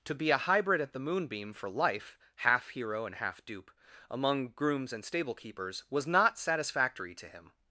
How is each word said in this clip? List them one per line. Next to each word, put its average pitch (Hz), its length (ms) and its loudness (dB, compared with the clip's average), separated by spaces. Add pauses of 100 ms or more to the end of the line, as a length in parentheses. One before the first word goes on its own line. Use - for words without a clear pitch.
To 151 100 -4
be 156 160 2
a 139 60 6
hybrid 185 440 4
at 139 120 -4
the 131 60 -4
Moonbeam 131 540 -4
for 104 160 -6
life, 127 480 0 (200)
half 123 320 4
hero 110 360 -4
and 95 100 -8
half 101 300 -6
dupe, 98 240 -10 (400)
among 135 400 0
grooms 139 420 -2
and 110 140 -8
stable 151 300 -4
keepers, 95 560 -8
was 135 160 0
not 190 320 4
satisfactory 131 760 0
to - 140 -14
him. 87 240 -18 (200)